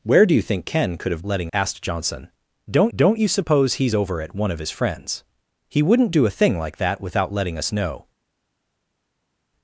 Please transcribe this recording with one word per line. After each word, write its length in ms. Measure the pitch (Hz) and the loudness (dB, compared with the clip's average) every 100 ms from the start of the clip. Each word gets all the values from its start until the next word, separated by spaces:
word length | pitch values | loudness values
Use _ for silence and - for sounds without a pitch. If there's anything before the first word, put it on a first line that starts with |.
"Where 220 | 107 147 | 4 6
do 80 | 202 | 6
you 80 | 139 | 4
think 240 | - 95 | 2 -4
Ken 320 | - 160 110 85 | -2 -2 -2 -2
could 140 | 95 | -4
have 120 | 85 | -4
letting?" 260 | 98 98 82 | -4 -4 -2
asked 300 | 101 98 - | -2 -4 -6
Johnson. 460 | - 82 - 67 - _ _ _ - | -6 -6 -6 -8 -14 _ _ _ -2
"Don't 220 | 120 226 | 0 2
don't 220 | 98 160 220 | 2 2 4
you 100 | 214 | 0
suppose 480 | - 170 147 135 | 0 2 2 2
he's 200 | - 131 | 0 0
over 280 | 104 95 85 | 0 0 -4
at 140 | 78 - | -6 -4
one 160 | 104 | -2
of 80 | 80 | -2
his 120 | 80 | -6
friend's?" 520 | - 117 82 - - _ _ _ _ _ | -4 -4 -4 -10 -12 _ _ _ _ _
"He 120 | 151 | 0
wouldn't 300 | 151 240 233 | 2 4 4
do 140 | 165 113 | 2 2
a 40 | |
thing 280 | - 202 87 | 2 0 2
like 200 | 80 - | -4 -4
that 220 | 90 98 | -4 -2
without 320 | 92 104 90 | -2 -2 -2
letting 260 | 101 92 80 | -2 -4 -4
us 140 | - | -4
know." 340 | 104 90 65 _ _ _ _ _ _ _ _ _ _ _ _ _ _ _ _ | -2 -4 -6 _ _ _ _ _ _ _ _ _ _ _ _ _ _ _ _